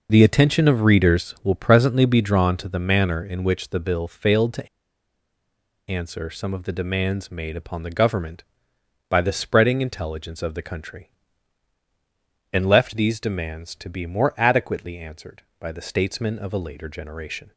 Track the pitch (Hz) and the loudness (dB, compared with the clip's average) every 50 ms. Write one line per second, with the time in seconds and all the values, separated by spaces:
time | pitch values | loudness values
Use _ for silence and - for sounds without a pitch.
0 | _ - 107 110 110 107 - - 143 147 - - 156 151 135 113 107 107 104 98 | _ 6 8 8 8 8 8 4 4 4 4 4 4 4 4 4 6 6 6 6
1 | 92 87 85 87 - - - _ - 98 92 - - - 113 117 123 135 120 131 | 6 4 4 2 0 -6 -16 _ -2 -2 -2 -2 4 6 6 6 6 2 2 2
2 | 131 127 123 117 104 98 101 95 90 90 92 92 - 95 90 90 90 92 95 101 | 2 4 4 2 2 2 2 2 4 2 0 -2 -6 -6 -6 -4 0 2 2 2
3 | 98 90 82 82 92 98 90 90 92 92 92 - - - - 90 82 92 87 85 | 2 0 0 -4 -6 -6 -6 -2 0 0 -2 -2 -4 -6 -6 -4 -2 -2 -4 -4
4 | 85 85 - _ - 107 104 107 113 120 - - - _ _ _ _ _ _ _ | -4 -8 -12 _ 0 2 2 2 2 0 -4 -8 -14 _ _ _ _ _ _ _
5 | _ _ _ _ _ _ _ _ _ _ _ _ _ _ _ _ _ - 95 90 | _ _ _ _ _ _ _ _ _ _ _ _ _ _ _ _ _ -6 -6 -6
6 | 85 - - 85 82 82 - - - 98 95 90 90 - 87 92 90 90 95 95 | -6 -6 -8 -10 -10 -10 -8 -8 -6 -6 -6 -6 -6 -6 -6 -4 -4 -2 -2 -2
7 | 95 95 98 98 - - 87 85 80 80 78 82 - - 90 82 82 85 85 87 | 0 -2 -2 -4 -6 -10 -10 -10 -8 -8 -8 -10 -10 -8 -10 -8 -8 -6 0 2
8 | 110 117 110 98 82 80 85 - _ _ _ _ _ _ _ _ _ _ _ _ | 2 2 2 -2 -6 -6 -12 -16 _ _ _ _ _ _ _ _ _ _ _ _
9 | _ _ 90 90 90 98 92 - - _ - 113 110 120 127 135 135 127 - - | _ _ 0 2 2 2 -2 -4 -6 _ 4 4 4 4 2 -2 -4 -6 -6 -8
10 | 85 80 78 80 - 85 82 - - 82 78 82 78 - 90 85 82 - - 87 | -8 -8 -8 -10 -10 -12 -10 -8 -8 -6 -6 -8 -10 -10 -12 -10 -10 -14 -18 -18
11 | 80 _ _ _ _ _ _ _ _ _ _ _ _ _ _ _ _ _ _ _ | -20 _ _ _ _ _ _ _ _ _ _ _ _ _ _ _ _ _ _ _
12 | _ _ _ _ _ _ _ _ _ _ - 95 95 95 101 120 127 - - 110 | _ _ _ _ _ _ _ _ _ _ -2 0 2 4 4 4 4 2 -4 -2
13 | 107 113 113 - - 110 98 90 82 80 80 82 82 - - _ - 92 90 85 | -2 -2 -2 -2 -6 -6 -6 -4 -6 -8 -10 -12 -14 -16 -18 _ -14 -12 -10 -8
14 | 87 85 87 101 127 143 - - 117 123 123 127 - - 101 82 - 87 85 87 | -8 -6 -2 -2 -2 -2 0 2 2 4 4 2 0 -2 -8 -8 -6 -12 -12 -12
15 | 82 80 78 - - - - - _ _ _ _ - 82 80 82 - - - - | -14 -16 -16 -16 -18 -20 -20 -20 _ _ _ _ -10 -10 -10 -10 -14 -4 -2 -2
16 | 92 95 - - 117 107 113 101 95 95 107 98 87 78 73 73 - 80 - - | -2 -2 -4 -6 -6 -6 -6 -6 -8 -6 -6 -6 -6 -8 -12 -12 -14 -12 -12 -12
17 | 78 73 78 82 78 73 - - 101 101 _ | -12 -12 -12 -12 -12 -10 -12 -12 -14 -18 _